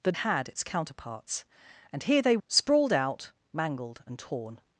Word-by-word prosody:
The 185 - +3
had 215 +3 0
its - - -5
counterparts, 140 - -6 0.5
and 140 - -8
here 280 +2 +5
they 240 -3 +5
sprawled 290 0 +5
out, 135 0 -1 0.2
mangled, 135 -7 -5
and 125 - -11
torn. 115 -5 -9
145 Hz, 150 wpm, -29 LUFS, -, 0.5 s, here